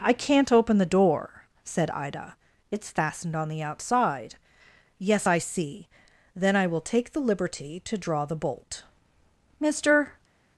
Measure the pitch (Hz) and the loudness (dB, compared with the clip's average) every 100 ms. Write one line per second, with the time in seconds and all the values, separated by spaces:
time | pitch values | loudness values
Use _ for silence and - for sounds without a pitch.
0 | 196 240 - 285 269 233 226 208 175 185 | 0 0 2 2 6 4 6 2 4 6
1 | 190 147 - - _ _ - - 156 - | 4 4 -4 -18 _ _ -8 -2 -2 -4
2 | 143 - - - _ _ _ 208 - - | -8 -10 -14 -20 _ _ _ -10 -6 -2
3 | 156 - 170 160 156 156 151 151 - 247 | -2 -4 -6 -6 -6 -6 -8 -10 -2 0
4 | 208 135 117 - _ _ _ _ _ _ | 0 -2 -12 -20 _ _ _ _ _ _
5 | 185 208 190 175 - - 147 202 - _ | 0 2 4 2 0 -6 -6 -10 -20 _
6 | _ _ _ 185 190 196 180 165 - 233 | _ _ _ -2 2 2 0 -2 0 -2
7 | 240 320 254 185 175 - 143 175 - 214 | 0 -4 -2 0 -2 -6 -12 -14 -8 -6
8 | 170 151 143 160 151 117 _ - - _ | -4 -4 -4 -4 -4 -6 _ -16 -16 _
9 | _ _ _ _ _ _ 302 294 294 294 | _ _ _ _ _ _ -2 0 4 4
10 | 277 - _ _ _ | 2 -10 _ _ _